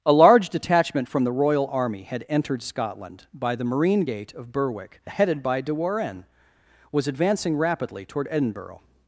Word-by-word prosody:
A 150 - +5
large 170 +6 +9
detachment 165 -6 +1
from 135 -1 0
the 120 - 0
royal 140 +2 +2
army 125 -7 -3
had 120 +4 -9
entered 150 -5 -2
Scotland 95 -6 -8
by 120 -4 -2
the 125 - -7
marine 165 +11 +2
gate 105 - -6
of 120 -1 -15
Berwick; 125 -8 -5
headed 165 -8 0
by 130 0 -1
De 150 +3 -4
Warenne, 170 - -4 0.7
was 145 -1 0
advancing 170 +3 0
rapidly 145 - -3
toward 145 +7 -5
Edinburgh. 115 -11 -4
140 Hz, 165 wpm, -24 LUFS, 120-160 Hz, 0.7 s, large